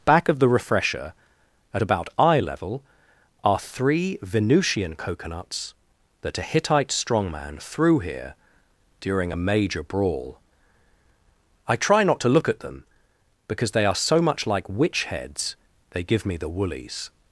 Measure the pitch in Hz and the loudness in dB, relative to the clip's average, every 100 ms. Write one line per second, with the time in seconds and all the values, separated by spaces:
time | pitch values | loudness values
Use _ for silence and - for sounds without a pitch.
0 | - 160 - 143 131 120 - 104 - 64 | 6 6 4 4 4 4 2 0 0 -6
1 | 71 - _ _ _ _ _ 101 87 92 | -10 -16 _ _ _ _ _ -4 0 0
2 | - - 156 151 85 71 90 131 _ _ | 0 2 4 4 0 -6 -8 -8 _ _
3 | _ _ _ _ 104 98 - - 131 160 | _ _ _ _ 2 2 -2 -2 0 2
4 | 185 - 95 110 107 165 175 113 90 80 | -2 -6 -2 0 4 4 4 -2 -4 -6
5 | - 85 - 85 - - - _ _ _ | -8 -8 -8 -10 -10 -10 -10 _ _ _
6 | _ _ - - - 160 - 151 131 - | _ _ -8 -6 -2 -2 2 0 0 -4
7 | - 113 95 76 71 76 - - 165 160 | 0 0 0 -6 -10 -12 -12 0 4 4
8 | 85 64 64 - _ _ _ _ _ _ | 0 -8 -10 -16 _ _ _ _ _ _
9 | 95 95 87 85 90 107 98 85 76 98 | -2 0 0 -2 0 2 0 -4 -4 -2
10 | 98 71 64 - _ _ _ _ _ _ | 0 -2 -8 -16 _ _ _ _ _ _
11 | _ _ _ _ _ _ - 120 - 208 | _ _ _ _ _ _ -2 -2 4 4
12 | 190 143 120 151 - - 67 67 - _ | 6 4 4 4 2 -4 -8 -14 -18 _
13 | _ _ _ _ - 104 117 113 104 95 | _ _ _ _ -10 -4 0 2 2 0
14 | - 160 165 139 117 98 - 98 170 - | 2 2 2 0 -2 -2 -2 -2 0 0
15 | - 80 65 73 - - _ _ _ 90 | -4 -8 -8 -8 -8 -10 _ _ _ -8
16 | 87 110 101 85 78 87 95 67 - - | 0 0 0 -6 -6 -4 -4 -4 -10 -14
17 | - _ _ | -14 _ _